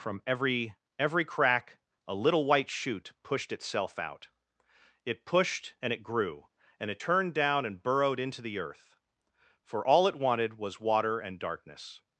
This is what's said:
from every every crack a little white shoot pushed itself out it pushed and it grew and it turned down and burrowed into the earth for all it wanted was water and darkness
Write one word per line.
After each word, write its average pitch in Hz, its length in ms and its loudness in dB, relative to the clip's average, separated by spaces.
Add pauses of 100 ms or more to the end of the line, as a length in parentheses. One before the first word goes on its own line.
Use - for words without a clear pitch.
from 101 240 -6
every 123 480 0 (240)
every 151 260 0
crack 127 540 2 (300)
a 98 60 -4
little 143 320 2
white 139 240 2
shoot - 420 -6 (100)
pushed - 300 -4
itself - 460 -4
out 78 300 -10 (760)
it 117 220 -6
pushed - 560 0
and 123 100 -2
it 113 120 -6
grew 98 420 -2 (320)
and 107 100 -6
it 101 120 -8
turned 180 360 0
down 143 300 2
and 98 180 -6
burrowed 135 380 2
into 131 220 -6
the 107 180 -6
earth - 380 -10 (640)
for - 240 -2
all 170 180 8
it 180 140 0
wanted 117 380 2
was 101 240 -6
water 110 380 2
and 92 200 -8
darkness 85 600 -8 (180)